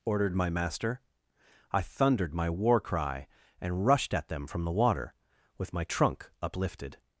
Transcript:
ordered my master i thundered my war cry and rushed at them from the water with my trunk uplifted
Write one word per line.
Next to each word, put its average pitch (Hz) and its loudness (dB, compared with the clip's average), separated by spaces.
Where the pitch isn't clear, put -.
ordered 101 2
my 90 2
master 87 -2
i 95 0
thundered 104 2
my 85 0
war 107 2
cry 69 -4
and 90 -2
rushed 135 2
at 80 -4
them 71 -6
from 85 -4
the 85 -2
water 90 0
with - -6
my 85 -4
trunk - 0
uplifted 85 -6